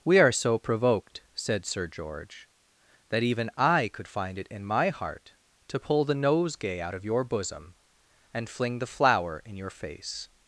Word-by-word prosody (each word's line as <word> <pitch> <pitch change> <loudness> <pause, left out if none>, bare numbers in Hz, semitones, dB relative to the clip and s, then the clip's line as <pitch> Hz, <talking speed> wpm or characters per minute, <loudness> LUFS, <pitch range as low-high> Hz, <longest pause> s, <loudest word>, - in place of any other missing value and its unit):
"We 180 +4 +8
are 130 - +10
so 115 0 +3
provoked," 115 -3 +1
said - - -2
Sir - - -2
George, 75 -1 -12 0.6
"that 110 - +1
even 120 -1 0
I - - +5
could - - -12
find 95 -1 -6
it 95 - -9
in 100 -2 -11
my 105 +2 +3
heart - - -8 0.3
to - - -3
pull 150 -1 +2
the 150 0 +1
nosegay 140 - +1
out 85 +2 -5
of 95 0 -8
your 115 +4 +1
bosom, 90 -6 -5 0.6
and 115 -1 -5
fling 120 +1 -3
the 130 - -4
flower 105 - +3
in 105 -4 -14
your 95 0 -8
face." - - -9
115 Hz, 180 wpm, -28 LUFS, 95-130 Hz, 0.6 s, are